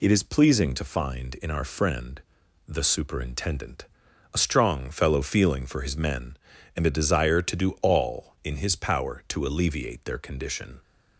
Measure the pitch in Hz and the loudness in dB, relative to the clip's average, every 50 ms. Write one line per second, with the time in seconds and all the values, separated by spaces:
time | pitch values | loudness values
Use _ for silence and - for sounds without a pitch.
0 | - 98 104 101 - _ - - 147 156 131 107 90 69 64 - - - - - | 6 6 4 4 2 _ 4 6 6 6 8 6 4 0 0 -4 -8 -4 -2 -2
1 | 71 67 65 64 62 65 - - - 80 76 71 64 - - - 104 90 69 60 | -2 -2 -4 -6 -8 -8 -10 -8 -6 -4 -4 -4 -4 -6 -2 0 0 0 0 -2
2 | 60 62 69 - - _ _ _ _ _ _ _ _ - - - - - - - | -8 -12 -14 -16 -18 _ _ _ _ _ _ _ _ -8 -6 -2 0 0 0 -2
3 | 76 71 78 65 62 62 62 - - 90 76 69 50 58 62 - - _ _ _ | -2 -4 -6 -6 -6 -6 -8 -6 -4 -4 -4 -6 -8 -12 -14 -18 -20 _ _ _
4 | _ _ _ _ _ _ - - - - - 135 117 101 80 67 65 65 78 - | _ _ _ _ _ _ -2 -2 0 4 4 4 4 4 2 -2 -6 -10 -2 2
5 | 87 78 78 71 69 - - 107 95 85 69 65 64 62 - 67 67 67 69 78 | 2 4 4 2 0 2 4 4 4 4 4 0 -4 -6 -6 -6 -6 -4 -4 -2
6 | 80 76 69 60 60 60 69 _ _ _ - - - - _ - 82 82 73 80 | -2 -2 -2 -4 -8 -12 -16 _ _ _ -20 -20 -20 -12 _ 0 0 2 2 2
7 | 78 78 87 78 80 78 80 87 87 - - 87 95 95 - - - 98 90 78 | 2 4 4 4 4 4 2 2 0 -2 -2 0 0 0 0 2 2 4 4 4
8 | 62 60 58 - - - _ _ - 73 73 69 90 101 - - - - 87 67 | 2 0 -6 -10 -12 -16 _ _ -8 -8 -6 -4 -2 -2 -2 -2 -2 -2 -2 0
9 | 65 65 60 - - _ - 80 71 67 73 82 90 82 73 76 60 57 60 - | -2 -4 -8 -10 -10 _ -4 -2 -2 -2 0 2 0 0 0 -2 -6 -8 -10 -10
10 | _ - 62 - - - 69 65 71 69 - - 50 52 62 62 _ _ _ _ | _ -8 -8 -8 -8 -8 -8 -8 -6 -6 -6 -8 -8 -12 -16 -18 _ _ _ _
11 | _ _ _ | _ _ _